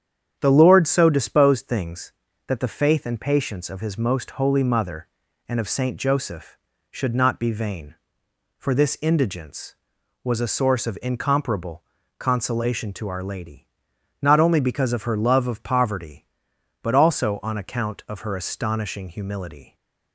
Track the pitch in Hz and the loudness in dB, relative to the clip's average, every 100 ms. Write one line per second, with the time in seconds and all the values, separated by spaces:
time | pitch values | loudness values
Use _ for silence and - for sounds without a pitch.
0 | _ _ _ _ 139 139 165 185 165 - | _ _ _ _ 4 8 8 8 6 4
1 | 165 143 - 151 143 131 - 117 85 82 | 4 4 2 4 4 4 -2 -4 -4 -10
2 | - _ _ _ - 131 113 - 147 156 | -14 _ _ _ -6 -4 -4 0 2 2
3 | 120 117 - 143 - 95 - 95 107 95 | -2 -6 0 0 0 -8 -8 -6 -6 -2
4 | 117 131 - - 135 139 127 117 90 78 | -2 -2 -4 -2 0 2 2 0 -2 -8
5 | - _ _ _ - 117 107 - 131 92 | -12 _ _ _ -4 -4 -2 -2 -2 -2
6 | 131 139 - 80 - _ _ _ _ - | 0 0 -2 -10 -14 _ _ _ _ -4
7 | 131 120 127 - 120 107 107 92 73 - | -2 2 0 0 -4 -2 -4 -6 -12 -20
8 | _ _ _ _ _ _ - 131 147 - | _ _ _ _ _ _ -2 2 0 0
9 | 156 165 117 90 78 - - _ _ _ | 0 2 0 -4 -12 -14 -14 _ _ _
10 | _ _ 123 117 120 - 131 127 117 98 | _ _ -4 -2 -2 0 2 2 -2 -6
11 | 127 123 - 143 135 101 85 78 _ _ | -6 -4 0 0 0 -4 -4 -12 _ _
12 | _ _ - 123 - 117 120 120 107 - | _ _ -2 -2 -2 -2 -2 -2 -6 -6
13 | 104 92 95 98 78 71 _ _ _ _ | -6 -4 -6 -8 -10 -16 _ _ _ _
14 | _ _ 143 151 165 165 127 135 127 117 | _ _ 4 4 4 2 0 0 -2 -2
15 | 120 107 113 131 123 113 - 127 120 98 | -2 0 2 2 0 -6 -2 0 0 -2
16 | 82 71 _ _ _ _ _ _ 113 131 | -8 -18 _ _ _ _ _ _ 2 4
17 | 165 - 113 101 110 107 95 123 110 101 | 4 4 -2 -2 -4 -6 -6 -4 -4 -6
18 | - 104 110 95 - - 110 110 107 101 | -12 -8 -6 -6 -6 -4 -4 -2 -4 -8
19 | 92 104 98 101 90 76 64 _ _ _ | -10 -8 -6 -6 -8 -12 -20 _ _ _
20 | _ | _